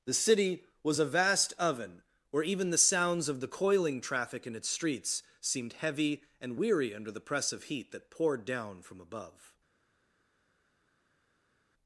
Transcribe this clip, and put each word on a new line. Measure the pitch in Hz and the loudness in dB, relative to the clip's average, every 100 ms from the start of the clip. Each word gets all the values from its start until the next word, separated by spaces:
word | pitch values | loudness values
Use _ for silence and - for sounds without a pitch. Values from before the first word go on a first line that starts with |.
The | - | 0
city | 120 - 214 190 175 - _ | 2 6 6 6 0 -8 _
was | 151 147 | 0 2
a | |
vast | 147 165 190 190 - - | 2 4 4 4 0 2
oven | 175 127 101 87 _ _ _ | 0 0 -8 -14 _ _ _
where | 143 | -2
even | 160 190 185 | 0 0 2
the | 160 | 4
sounds | - 185 175 175 147 | 4 4 2 2 -2
of | 135 | -4
the | 127 | -6
coiling | - 196 196 165 127 | 0 4 4 2 -2
traffic | - 131 117 123 127 | -4 -4 -4 -8 -10
in | |
its | 113 - | -8 -6
streets | - 165 117 - - _ _ | -2 -2 -2 -4 -6 _ _
seemed | - 135 117 | -4 -4 -6
heavy | - 160 143 151 143 _ _ | -4 -4 0 -2 -2 _ _
and | 127 120 | -8 -2
weary | 220 180 120 | 2 2 0
under | 101 107 | -4 -8
the | 107 | -10
press | - 143 - | -4 -2 -2
of | 107 | -6
heat | - 143 - | -8 -8 -8
that | 107 _ | -14 _
poured | - 165 131 | 0 0 0
down | 104 127 107 92 | -2 -4 -4 -12
from | - 92 | -18 -20
above. | 85 110 87 - - _ _ _ _ _ _ _ _ _ _ _ _ _ _ _ _ _ _ _ _ _ _ _ | -12 -12 -12 -18 -20 _ _ _ _ _ _ _ _ _ _ _ _ _ _ _ _ _ _ _ _ _ _ _